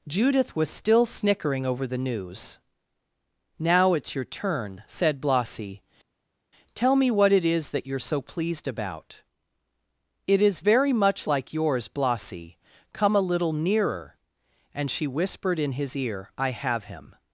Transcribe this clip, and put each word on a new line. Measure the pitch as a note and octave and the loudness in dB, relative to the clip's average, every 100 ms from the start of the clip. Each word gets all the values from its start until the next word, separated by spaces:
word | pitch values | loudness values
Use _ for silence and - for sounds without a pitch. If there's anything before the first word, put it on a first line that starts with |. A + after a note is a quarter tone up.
| - | -4
Judith | D#3+ B3+ C4+ B3 | 2 4 4 2
was | - D#3 | 0 -2
still | - - A3+ | -2 4 4
snickering | A#3+ - G3+ G3+ D3+ C3+ | 4 0 0 0 0 0
over | C3 B2+ | 0 -2
the | C3 B2+ | -2 -2
news. | C3 A2+ F2+ F#2+ - - _ _ _ _ _ _ _ _ _ _ | -2 -2 -4 -10 -14 -18 _ _ _ _ _ _ _ _ _ _
"Now | E3 F3+ F#3 | 2 4 4
it's | E3 - | 2 -2
your | C#3 | -6
turn," | B2+ - G3+ D3 G#2 F#2+ - | -6 -4 -2 -2 -4 -10 -16
said | - E3 C#3 | 0 0 0
Blasi, | D3 C3 A#2+ - G2+ F#2+ _ _ _ _ _ _ _ _ _ | 2 2 0 -8 -10 -10 _ _ _ _ _ _ _ _ _
"tell | - B3 C4+ | 0 2 4
me | C4 | 4
what | G#3 G3+ | 4 6
it | G3 E3 | 6 4
is | E3 D3 | 0 -2
that | C3+ C3+ | -6 -4
you're | C3+ | -6
so | - D3 | -2 -4
pleased | - - E3 D#3+ - | -4 -6 -4 -4 -6
about." | A2+ G2+ E2 _ - _ _ _ _ _ _ _ _ _ _ - | -4 -6 -8 _ -20 _ _ _ _ _ _ _ _ _ _ 0
"It | G3 | 4
is | G3+ F3+ | 4 2
very | F3 A#3 C#4+ | 2 2 2
much | A#3+ G3 G3 - | 2 2 0 -2
like | C#3+ - | -2 -2
yours, | D#3 D#3 B2+ - | -2 0 0 -4
Blasi; | - C3 A#2 - F2+ E2+ _ _ _ _ | -2 0 -2 -6 -12 -14 _ _ _ _
come | - G#3 | -2 2
a | G#3 | 2
little | F#3 F3 E3+ | 2 0 0
nearer," | D#3 E3+ G#3+ F3+ F#2 D#2 _ _ _ _ _ _ | 0 0 0 0 -4 -10 _ _ _ _ _ _
and | - C#3+ | -6 -6
she | - D3 | -4 -4
whispered | C3 F#3 - F#3 E3+ | -2 -4 -4 -4 -2
in | C#3+ | -2
his | C3 C#3 C#3+ | -2 -4 -4
ear, | B2+ G2 F#2+ - | -4 -6 -10 -4
"I | C3+ | -4
have | B2 C3 A#2 - | -2 -4 -4 -6
him." | F2 D2+ _ _ | -16 -16 _ _